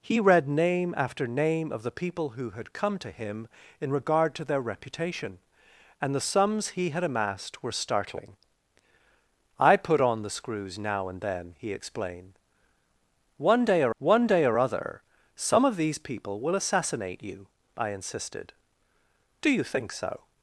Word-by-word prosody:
He 235 -2 +1
read 180 -9 +7
name 175 +3 +2
after 140 0 -2
name 155 +5 0
of 110 - -7
the 120 - -4
people 170 -2 -4
who 120 -1 -8
had 115 -1 -13
come 205 -1 -1
to - - -10
him 110 0 -9 0.3
in 150 -3 -4
regard 155 +3 +2
to 160 - -7
their 140 -3 0
reputation, 135 - -6 0.6
and 140 -1 -1
the 135 - 0
sums 205 +1 +2
he 180 -2 -2
had 175 +3 -3
amassed 105 - -3
were - - -5
startling. - - -3 1.2
"I 190 - +9
put 160 -7 +2
on 115 -4 +3
the 105 - -7
screws 105 -7 -7
now 100 -2 -3
and 90 -1 -11
then," 85 -1 -5
he - - -7
explained. 90 +1 -8 1.0
"One 215 - +5
day 195 -7 +4
or 110 - +2
one 210 - +6
day 190 -7 +5
or 115 - +3
other 130 0 -1 0.3
some 230 +5 +5
of 265 -6 +3
these 155 -3 0
people 100 -1 -8
will 175 - 0
assassinate 175 - -1
you," 100 -1 -12 0.3
I 115 -3 -2
insisted. 95 -2 -8 0.9
"Do - - +4
you - - +3
think - - -4
so?" - - -7
140 Hz, 165 wpm, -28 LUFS, 110-175 Hz, 1.2 s, I